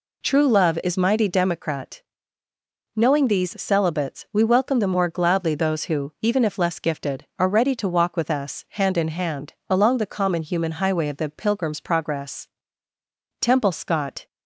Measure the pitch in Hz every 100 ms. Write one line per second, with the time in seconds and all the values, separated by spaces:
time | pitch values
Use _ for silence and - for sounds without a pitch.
0 | _ _ - 277 294 208 180 165 180 180
1 | 185 214 208 185 185 170 - 139 131 -
2 | _ _ _ _ _ _ _ _ _ -
3 | 240 294 262 196 180 - - 202 190 156
4 | 139 - - 208 220 240 262 262 196 180
5 | 175 175 175 190 170 151 160 156 - 151
6 | 139 _ 220 254 226 - 170 - 165 160
7 | 151 135 - - 185 208 262 254 190 175
8 | 175 - 156 147 139 - - - 196 175
9 | 160 160 175 143 143 _ _ 190 214 254
10 | 214 - 196 170 156 170 165 151 196 180
11 | 147 143 151 - 208 202 160 151 - 165
12 | - 143 139 - - _ _ _ _ _
13 | _ _ _ _ - 262 208 - - 160
14 | 143 - - _